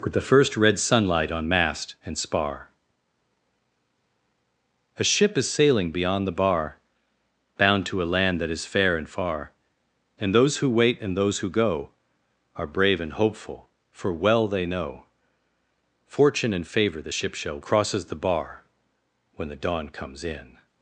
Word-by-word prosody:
With - - -5
the - - -2
first 135 -2 +5
red 110 -3 +4
sunlight 85 -10 +2
on 80 -1 -4
mast 85 -4 +1
and - - -10
spar - - -4 2.3
A - - -1
ship 205 0 +4
is - - +2
sailing 130 - +3
beyond 95 +3 -1
the - - -2
bar, 85 -5 -1 0.8
Bound 100 -1 +4
to 95 - -3
a 85 0 -3
land 90 -2 +1
that 85 - -3
is 80 0 -5
fair 95 -4 +2
and 75 -3 -9
far; - - -6 0.7
And 100 -2 -2
those 130 +6 +5
who 140 -3 0
wait 120 +1 +3
and 95 -4 -5
those 100 0 0
who 100 - -5
go 115 -1 -1 0.6
Are 85 - -7
brave 95 +4 +2
and 80 -3 -8
hopeful, 110 0 -4 0.2
for - - -5
well 110 +6 +2
they 100 -3 -2
know 90 0 -7 1.0
Fortune 140 -4 +2
and 90 -4 -4
favor 85 -4 -1
the - - -11
ship - - -4
shall 75 - -7
crosses 105 +5 0
the - - -10
bar - - -4 0.7
when 80 - -8
the 75 - -12
dawn 80 0 -5
comes 70 +4 -13
in. 70 -7 -10
95 Hz, 160 wpm, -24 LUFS, 85-110 Hz, 2.3 s, first